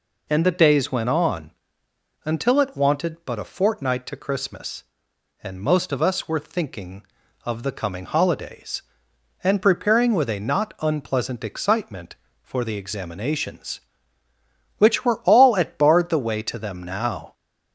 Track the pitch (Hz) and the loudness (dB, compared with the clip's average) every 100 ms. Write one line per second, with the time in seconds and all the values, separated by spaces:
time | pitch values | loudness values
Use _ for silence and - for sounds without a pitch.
0 | _ _ _ 151 170 180 156 147 123 123 | _ _ _ 2 2 4 6 6 2 -2
1 | 113 151 165 85 78 _ _ _ _ _ | 0 0 0 -2 -8 _ _ _ _ _
2 | _ _ 156 160 - 269 277 143 139 143 | _ _ -4 -2 2 2 0 0 0 2
3 | 165 160 - 110 - - 196 - 135 127 | -4 -6 -6 -6 -8 0 0 0 -2 -2
4 | - - - 139 - - - - _ _ | -6 -12 -6 -4 -6 -10 -12 -12 _ _
5 | _ _ _ _ 98 92 110 180 - 127 | _ _ _ _ -10 -6 0 0 0 -2
6 | 170 180 - 156 - - 151 - 90 95 | 0 -2 -4 -6 -4 -6 -4 -6 -10 -12
7 | _ _ _ _ - 117 131 135 104 92 | _ _ _ _ -6 -4 -6 -4 -4 -4
8 | 92 156 185 139 76 - - - _ _ | -2 0 2 0 -6 -14 -12 -12 _ _
9 | _ _ _ _ 185 202 196 175 202 226 | _ _ _ _ -2 2 2 2 2 2
10 | 240 202 120 101 110 147 214 - 156 151 | 2 0 0 -2 -2 -2 -2 -2 -2 -2
11 | - 131 120 123 110 - - 226 - 95 | -2 -2 -2 -6 -8 -4 0 0 -2 -14
12 | 87 - _ _ _ 131 113 104 95 104 | -14 -20 _ _ _ -4 -4 -4 -6 -8
13 | 87 85 117 156 - 76 - - _ _ | -8 -6 -4 -4 -6 -10 -12 -12 _ _
14 | _ _ _ _ _ _ _ _ 220 - | _ _ _ _ _ _ _ _ 2 4
15 | 254 220 - 226 262 196 - _ 147 170 | -2 0 4 6 6 4 -2 _ 4 4
16 | 170 156 113 110 107 113 104 92 90 98 | 2 0 0 -2 -4 -6 -6 -6 -6 -2
17 | 117 87 80 _ _ _ _ | -2 -4 -10 _ _ _ _